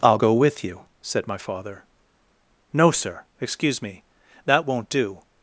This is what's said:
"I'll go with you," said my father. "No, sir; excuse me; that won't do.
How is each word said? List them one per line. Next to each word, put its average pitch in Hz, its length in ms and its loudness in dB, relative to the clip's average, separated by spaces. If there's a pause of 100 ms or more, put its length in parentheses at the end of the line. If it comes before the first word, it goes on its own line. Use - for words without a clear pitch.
"I'll 113 140 6
go 113 180 2
with 143 300 2
you," 90 220 -12 (160)
said - 260 -6
my 101 100 -8
father. 98 480 -12 (880)
"No, 160 180 6
sir; - 340 -6 (160)
excuse 135 400 -4
me; 98 240 -14 (400)
that 151 200 2
won't 123 240 -4
do. 101 340 -2 (200)